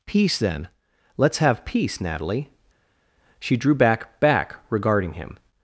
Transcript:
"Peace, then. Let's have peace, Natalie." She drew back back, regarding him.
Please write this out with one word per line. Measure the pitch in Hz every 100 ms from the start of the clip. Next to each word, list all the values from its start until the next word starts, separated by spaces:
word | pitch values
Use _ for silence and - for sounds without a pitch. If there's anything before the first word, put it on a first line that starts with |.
| -
"Peace, | 208 202 -
then. | 104 76 85 _ _ _ _
Let's | - 139 -
have | 151 113
peace, | - 240 170 -
Natalie." | 90 78 80 113 147 _ _ _ _ _ _ _ _ _
She | - 123
drew | 139
back | 143 117 113 - _
back, | 151 120 71 - _
regarding | 110 110 104 87
him. | 78 65 - _ _